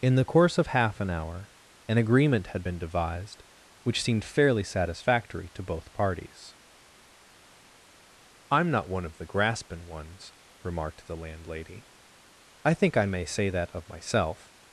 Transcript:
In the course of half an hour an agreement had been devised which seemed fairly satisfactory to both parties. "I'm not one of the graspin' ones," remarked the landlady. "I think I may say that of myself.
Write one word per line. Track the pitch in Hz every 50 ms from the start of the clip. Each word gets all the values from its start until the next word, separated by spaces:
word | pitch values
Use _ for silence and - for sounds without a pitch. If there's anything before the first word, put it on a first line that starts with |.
In | 127 127 127
the | 131 127
course | - - 160 175 175 -
of | - 160
half | - - 127 120 107 - -
an | 104 95
hour | 87 82 80 80 85 90 101 - - - - - - - -
an | - 110
agreement | 120 117 110 117 131 147 151 131 110 92
had | - - 95
been | 90 92 87 85
devised | 85 80 85 87 82 82 85 87 98 - - - - - - - - - - -
which | - 120 113 -
seemed | - - 117 107 -
fairly | - - 147 147 143 123 107
satisfactory | 95 - - 98 90 82 82 - - - 120 117 - - - 87 90 87
to | - -
both | 98 - 85 78 - -
parties. | - - 104 98 90 85 - - - - - - - - - - - - - - - - - - - - - - - - - - - - - - - - - - - - - - - - - - - - - -
"I'm | 147 147 175 170
not | 143 110 90 92
one | 95 92 90
of | 80 -
the | - 87
graspin' | - - 98 104 113 117 - - - 92 85 85
ones," | 85 80 78 78 80 90 95 - - - - - - - -
remarked | - 90 85 82 78 78 - - -
the | - 82
landlady. | 80 82 80 80 82 82 82 80 80 80 - - 110 - - - - - - - - - - - - - - - - -
"I | 151 165
think | - 202 175 -
I | 117 101
may | 101 95 90 87
say | - - - 101 98
that | 90 90 87 -
of | - 87 - -
myself. | - 85 - - - 110 87 80 85 - - - - - - -